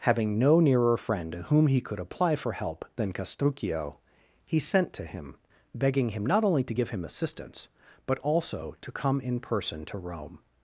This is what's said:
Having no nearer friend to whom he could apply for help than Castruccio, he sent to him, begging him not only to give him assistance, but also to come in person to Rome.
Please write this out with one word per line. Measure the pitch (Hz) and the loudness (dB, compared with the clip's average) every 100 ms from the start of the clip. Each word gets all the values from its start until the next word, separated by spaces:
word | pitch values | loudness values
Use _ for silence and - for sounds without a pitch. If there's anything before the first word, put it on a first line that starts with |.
Having | - 113 107 104 | 2 2 2 4
no | 131 165 | 6 6
nearer | 160 127 120 117 | 6 6 4 2
friend | - 98 80 | 0 -2 -2
to | 87 | -8
whom | 90 151 151 | 2 4 4
he | 135 | 2
could | - 95 | 0 -8
apply | 92 - 175 | -8 0 0
for | 151 123 | 2 -2
help | 101 95 80 - | -2 -4 -6 -10
than | - 101 | -4 -4
Castruccio, | 90 95 - 143 135 98 80 73 - _ _ _ _ | -2 -2 0 0 0 -2 -2 -4 -10 _ _ _ _
he | _ 160 | _ 2
sent | - 190 180 | 4 4 0
to | - | -4
him, | 90 90 71 - _ _ _ | -8 -8 -10 -16 _ _ _
begging | 117 135 135 120 | -2 0 2 0
him | 101 | -2
not | 107 196 | 0 2
only | 214 156 | 4 2
to | 127 | 0
give | 113 117 | -2 -2
him | 95 | -4
assistance, | 82 - 160 - 67 - - _ - - - | -2 0 -2 -4 -10 -10 -10 _ -20 -14 -4
but | 131 | -4
also | 147 160 - 90 80 78 | 0 -2 -2 -6 -8 -10
to | - | -12
come | - 139 135 | -2 0 0
in | 123 123 | -2 -6
person | - 107 - 78 | -2 -4 -2 -6
to | 78 101 | -10 -10
Rome. | 87 85 76 90 _ _ | -8 -10 -12 -14 _ _